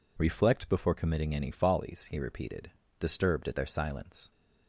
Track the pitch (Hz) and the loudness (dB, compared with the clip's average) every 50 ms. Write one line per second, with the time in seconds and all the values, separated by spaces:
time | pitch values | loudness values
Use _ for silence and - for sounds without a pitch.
0 | _ _ _ - 80 80 - - 101 113 127 - - - 98 87 - 90 82 - | _ _ _ 0 0 0 4 4 4 4 4 2 0 -2 -2 2 2 0 2 2
1 | - 82 80 76 78 76 73 73 69 65 - - 90 92 92 82 - - - - | 0 0 2 2 0 0 0 -2 -2 -4 -2 2 2 4 4 2 0 -6 -10 -12
2 | - - - 76 67 64 - - 64 - - - - 80 - _ _ _ _ _ | -10 -8 -6 -4 -4 -4 -6 -6 -8 -8 -8 -12 -14 -16 -20 _ _ _ _ _
3 | 90 82 - - 95 92 82 69 - 69 62 69 69 - - 78 76 76 71 67 | 0 0 2 2 2 2 2 2 -2 -4 -4 -2 -4 -2 -2 -2 -2 -2 -4 -8
4 | - - - - - - _ _ _ _ _ _ _ | -10 -12 -16 -18 -18 -20 _ _ _ _ _ _ _